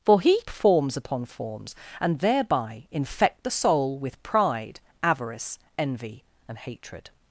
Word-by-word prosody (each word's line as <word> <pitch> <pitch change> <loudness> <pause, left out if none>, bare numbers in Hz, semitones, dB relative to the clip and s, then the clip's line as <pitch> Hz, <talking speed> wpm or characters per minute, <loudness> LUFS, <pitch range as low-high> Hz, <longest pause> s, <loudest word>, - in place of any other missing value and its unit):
For 210 -1 +8
he 375 - +5
forms 155 - +3
upon 125 -3 -5
forms, 110 -2 -10 0.3
and 170 -4 0
thereby 180 - +1
infect 140 -4 0
the 255 - -3
soul 135 - +2
with 135 -2 -8
pride, 185 - 0 0.2
avarice, 120 -9 -1 0.2
envy, 125 -5 -5 0.2
and - - -12
hatred. - - -14
135 Hz, 130 wpm, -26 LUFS, 120-190 Hz, 0.3 s, For